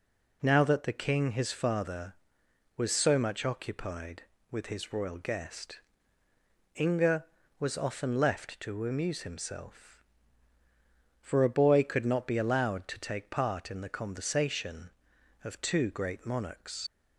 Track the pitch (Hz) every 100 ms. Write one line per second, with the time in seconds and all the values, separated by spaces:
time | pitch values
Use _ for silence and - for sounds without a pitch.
0 | _ _ _ _ 131 139 143 147 - -
1 | - 143 139 113 120 - 123 107 92 87
2 | 87 - _ _ _ _ _ - 117 -
3 | 156 143 113 101 131 120 - - 101 85
4 | 85 85 - _ _ 120 - 104 - 107
5 | 95 87 104 107 80 - - - _ _
6 | _ _ _ _ _ _ _ - 156 175
7 | 165 160 - _ _ _ 139 - 135 -
8 | 135 123 143 - - - - 104 117 135
9 | 175 156 92 82 - 92 85 - - -
10 | _ _ _ _ _ _ _ _ _ _
11 | _ _ - 139 131 131 143 143 139 135
12 | 117 123 - 117 113 131 123 95 - -
13 | - 104 - - 123 92 - 95 95 -
14 | 107 92 - 147 147 - 87 82 87 _
15 | _ _ _ _ 113 - - 175 113 -
16 | 95 95 113 123 90 - - - - _
17 | _